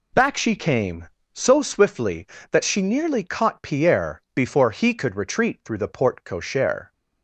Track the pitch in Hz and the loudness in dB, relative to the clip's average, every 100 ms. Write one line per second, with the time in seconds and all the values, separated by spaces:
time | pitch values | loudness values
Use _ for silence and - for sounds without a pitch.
0 | _ - 269 - 233 202 - 123 98 85 | _ 2 2 0 -2 0 0 0 -2 -6
1 | 87 _ _ - - 294 254 - 202 - | -14 _ _ -2 4 4 2 2 2 2
2 | 107 80 - - - 160 - 208 190 254 | -4 -4 -12 -20 -2 0 0 -2 0 0
3 | 330 262 185 - 220 - - 143 170 113 | 0 -4 -4 -2 -2 -2 -6 0 2 2
4 | 80 76 _ - 123 143 120 104 233 233 | 0 -8 _ -2 0 4 2 4 0 0
5 | 131 98 98 - 226 - - 107 101 - | -4 -4 -4 -2 -2 -4 -8 -6 -6 0
6 | 127 - - 90 - 135 113 - - _ | 0 0 -10 -10 -6 -2 -2 -2 -10 _
7 | _ _ | _ _